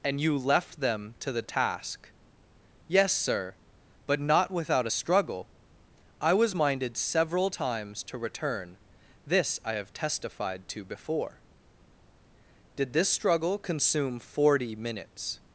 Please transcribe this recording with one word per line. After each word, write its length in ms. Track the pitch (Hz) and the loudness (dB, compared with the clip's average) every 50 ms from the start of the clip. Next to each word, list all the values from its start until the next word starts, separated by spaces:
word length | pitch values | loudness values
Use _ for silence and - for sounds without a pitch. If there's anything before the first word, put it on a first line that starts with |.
| - | 0
"And 160 | 143 139 143 | 0 0 2
you 180 | 151 160 147 | 2 2 2
left 420 | 139 127 131 139 175 - - - - | 2 4 4 4 4 2 -2 -8 -2
them 360 | 139 123 110 104 104 107 117 - | 0 0 0 0 -4 -10 -12 -8
to 120 | - 143 | -6 -2
the 100 | 120 117 | -2 -2
task?" 720 | 107 - - 135 123 107 90 90 - - - - - - - - - - - _ - _ _ - _ _ - - - | -4 -2 0 0 2 2 0 -4 -8 -10 -12 -12 -16 -20 -20 -20 -20 -20 -20 _ -20 _ _ -20 _ _ -20 -20 -8
"Yes, 260 | - 165 190 196 190 - | 2 4 4 4 4 0
sir, 440 | - - 135 117 101 92 92 101 - - - - - - - - - - | -2 0 0 -2 -2 -2 -6 -10 -16 -20 -20 -20 -20 -20 -20 -20 -14 -2
but 140 | - 143 143 | -2 -2 0
not 320 | 143 147 151 170 185 - | 2 4 4 4 4 2
without 360 | 190 175 156 - 156 131 117 | -2 -4 0 2 2 2 2
a 40 | 113 | 0
struggle. 640 | - - - - 175 202 180 127 101 92 92 - - - - - - - - _ - - - - - - | -4 -4 0 2 2 2 2 2 -6 -8 -8 -12 -18 -20 -20 -20 -20 -20 -20 _ -20 -20 -20 -20 -10 -2
I 120 | 147 160 185 | 2 2 4
was 220 | 208 233 220 185 | 4 2 2 2
minded 420 | 180 151 143 135 131 131 120 117 | 2 2 2 2 0 -2 -4 -4
several 540 | - - - - 160 165 156 165 180 185 190 | -4 -6 0 0 0 0 2 2 0 0 0
times 560 | 185 - 156 127 117 110 104 101 104 - - | -2 -2 -2 -2 -2 -4 -6 -8 -10 -12 -10
to 140 | - - 123 | -10 -8 -6
return. 600 | 113 110 - - 156 143 120 101 90 87 90 - - - - - - - - - _ | -6 -6 -6 -4 -4 -2 -2 -4 -6 -10 -16 -20 -20 -20 -20 -20 -20 -20 -20 -20 _
This 320 | 143 170 190 156 - - - - | 0 2 2 2 0 -6 -6 -4
I 100 | 113 113 | -4 -4
have 180 | 104 98 - | -4 -6 -8
testified 760 | - - - 151 - - - 113 - - 107 95 95 95 95 - | -8 -6 -4 -4 -4 -4 -6 -8 -6 -4 -4 -4 -4 -8 -10 -10
to 140 | - 110 98 | -10 -10 -8
before." 580 | 95 101 - - - 160 156 110 - - - - - - - _ - _ _ - _ - _ - - _ _ _ - - - - - - - - - - | -10 -12 -10 -4 -4 -2 -2 -2 -4 -8 -16 -20 -20 -20 -20 _ -20 _ _ -20 _ -20 _ -20 -20 _ _ _ -20 -20 -20 -20 -20 -20 -20 -20 -14 -4
"Did 160 | - 139 127 | -4 -4 0
this 160 | 120 151 196 - | 2 2 2 2
struggle 500 | - - - 196 170 165 160 175 196 202 | 0 0 2 2 2 4 2 0 -2 -2
consume 600 | - - 165 151 - - - 151 139 131 123 120 | -2 -4 -2 0 0 0 2 2 0 0 -2 -6
forty 560 | - - - 147 147 147 143 135 127 117 110 | -10 -8 0 4 6 6 6 4 2 -2 -6
minutes?" 640 | 107 110 117 113 101 82 - _ - - - - - - - | -6 -6 -6 -6 -6 -10 -12 _ -12 -10 -10 -10 -12 -14 -20